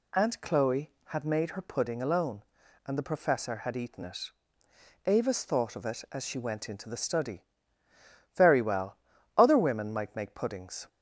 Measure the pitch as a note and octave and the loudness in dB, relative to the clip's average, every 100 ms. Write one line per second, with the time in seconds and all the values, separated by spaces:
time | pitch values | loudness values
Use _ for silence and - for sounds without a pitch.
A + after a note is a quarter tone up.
0 | _ F#3 A3 - - D3+ C3+ C3 D3+ _ | _ 0 0 -2 0 2 4 0 -4 _
1 | - D3+ D3 D#3 E3 - - - A#2 A#2 | -8 -6 0 0 -2 -6 -6 -2 -2 -2
2 | C3 F3 D#3 G#2 _ _ _ _ - C#3 | 0 0 -2 -6 _ _ _ _ -6 -6
3 | C#3 D#3 - C3 - A2 B2+ A#2+ A#2+ - | -4 -4 -2 -2 -2 -6 -6 -6 -8 -10
4 | F2+ - - _ _ _ _ _ - _ | -10 -10 -14 _ _ _ _ _ -20 _
5 | - G#3 A#3+ B3 - C#3 A#2 G#2+ A2 A2+ | 2 2 2 -2 0 0 0 -4 -6 -6
6 | - C#3 - C3 A#2 A2 - G2 A2+ A2+ | -10 -10 -6 -6 -4 -6 -8 -10 -10 -8
7 | - E3 C3 F2+ _ _ _ _ _ _ | -4 -2 -4 -10 _ _ _ _ _ _
8 | - - _ - F3+ C3+ G#2+ G2 F#2+ - | -20 -20 _ 6 8 8 4 -2 -4 -10
9 | _ _ _ - B3 D4 D#3 A2 G#2+ A2 | _ _ _ 6 8 8 4 0 -2 -4
10 | G#2 G#2+ G#2 - - F#2+ F#2 - - _ | -4 -6 -8 -4 -6 -6 -12 -14 -16 _